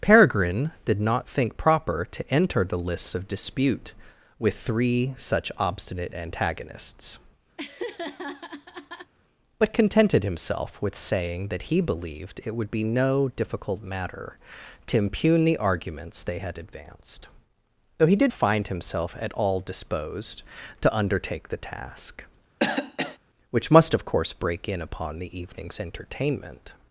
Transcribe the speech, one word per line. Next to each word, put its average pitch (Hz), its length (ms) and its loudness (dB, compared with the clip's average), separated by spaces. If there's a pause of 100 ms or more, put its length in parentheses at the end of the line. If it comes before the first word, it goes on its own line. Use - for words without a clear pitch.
Peregrine 127 680 6 (120)
did 104 160 2
not 110 300 0
think 117 300 0
proper - 520 2
to - 240 -4
enter 151 300 4
the 92 160 0
lists 87 340 -4
of 92 140 -4
dispute - 680 -2 (460)
with 110 180 0
three 123 600 0
such - 400 -2
obstinate 92 560 -2
antagonists, - 1040 -6 (2500)
but 214 140 2
contented 208 500 6
himself - 580 -2
with 101 140 -2
saying 90 540 0
that 92 140 -4
he 175 180 2
believed 82 640 -4
it 110 100 -4
would 113 160 -2
be 110 120 0
no 135 520 2
difficult 104 480 -4
matter 95 540 -8 (480)
to - 120 2
impugn 160 460 4
the 165 140 4
arguments 85 680 -2
they 87 140 -4
had 87 200 -6
advanced; - 680 -12 (720)
though 160 80 6
he 185 100 6
did 262 160 4
find 104 360 0
himself 87 500 -2
at 110 140 -6
all 95 300 0
disposed 87 800 -6 (400)
to 127 120 4
undertake 98 540 0
the - 80 -4
task, - 680 -12 (1300)
which - 180 2
must 156 240 8
of 104 100 -2
course - 300 -2
break 85 340 -4
in 92 140 -4
upon 78 380 -8
the 90 200 -10
evening's 87 400 -8
entertainment. 101 960 -6 (160)